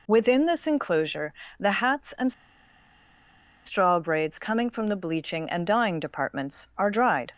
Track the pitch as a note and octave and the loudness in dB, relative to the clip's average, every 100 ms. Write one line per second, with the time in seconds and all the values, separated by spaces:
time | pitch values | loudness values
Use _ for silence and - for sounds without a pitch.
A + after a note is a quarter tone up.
0 | - A3 A3+ C4 D#4+ E4 D#4 D4 - D#3+ | 4 4 6 4 4 2 0 0 2 0
1 | D#3 D3+ D3+ - - - G3+ G3 B3 C#4+ | 0 -4 -8 -10 -20 -2 -2 0 0 0
2 | - - C4 - _ _ _ _ _ _ | -4 -2 -2 -2 _ _ _ _ _ _
3 | _ _ _ _ _ _ - - F#3 F3 | _ _ _ _ _ _ -6 2 4 4
4 | E3 D#3 D#3+ - - A3+ A#3+ A#3 G#3+ G3+ | 2 -2 -2 -4 -4 -2 -2 -2 -4 -4
5 | F3 D#3+ - E3 D#3+ F3 F3 A3 A3+ E3 | -2 -4 -4 -6 -4 -4 0 2 2 -2
6 | D3+ - C3+ C#3+ C#3 - - - G3+ G#3 | -6 -4 -4 -4 -4 -4 -4 -2 0 2
7 | B3 D3 A#2+ | 2 2 -2